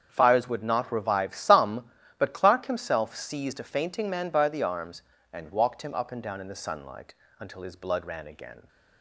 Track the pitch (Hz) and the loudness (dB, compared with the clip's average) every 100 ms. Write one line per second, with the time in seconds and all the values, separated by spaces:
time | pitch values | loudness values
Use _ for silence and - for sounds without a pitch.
0 | _ - 123 127 123 113 113 117 123 113 | _ 4 6 6 2 -4 0 0 0 -2
1 | 104 98 95 - - 196 104 113 - _ | 2 2 0 -4 6 8 8 -4 -10 _
2 | - _ 143 - 190 254 - 240 - 120 | -20 _ -2 4 4 4 0 -6 0 0
3 | 107 - - 147 139 131 117 143 170 180 | 0 -6 -8 -6 -6 -6 -6 -4 -4 -4
4 | 214 180 180 156 151 151 98 87 85 85 | -4 -4 0 2 2 0 -2 -2 -6 -12
5 | _ _ _ 87 80 101 120 - 147 107 | _ _ _ -12 -6 2 2 0 -8 -6
6 | 123 123 110 98 95 95 - 78 67 62 | -6 -8 -8 -8 -10 -8 -8 -8 -10 -14
7 | - _ _ _ 101 92 92 80 92 90 | -16 _ _ _ -14 -10 -12 -10 -4 -4
8 | 85 82 76 76 60 58 - _ _ _ | -4 -10 -12 -16 -16 -16 -20 _ _ _